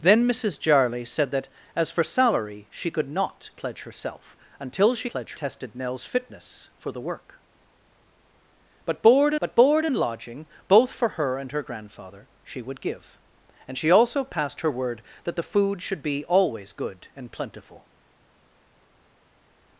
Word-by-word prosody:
Then 210 +8 +7
Missus 240 -4 +3
Jarley 125 -5 +3
said 145 +3 +2
that 135 -1 -2 0.3
as 165 -1 +2
for 165 0 +1
salary 105 - +2
she 170 - -4
could 155 -4 -3
not 190 +6 -4
pledge - - -8
herself - - -6 0.2
until 190 - +2
she 245 +1 -2
pledge 240 - -6
tested 130 -5 -5
Nell's 125 0 -3
fitness 250 0 -4
for - - -8
the - - -10
work. - - -9 1.5
But - - -3
board 280 +6 +7
but - - -4
board 295 +6 +6
and 295 - 0
lodging, 120 +6 -4 0.2
both 225 +7 +7
for 235 -3 0
her 135 -5 -2
and 135 -1 -8
her 150 -1 -3
grandfather, 105 -4 -13 0.2
she 130 - -9
would 135 +3 -10
give; - - -8 0.5
and 130 - -5
she 155 +5 +2
also 240 +8 +6
passed 150 - -3
her 160 -2 0
word 120 -3 -4 0.2
that 170 - -5
the 170 - -3
food 200 -2 +1
should 195 - -2
be 145 -1 -3
always 115 - +1
good 95 -2 -8
and 125 -3 -13
plentiful. - - -11
155 Hz, 160 wpm, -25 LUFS, 125-215 Hz, 1.5 s, Then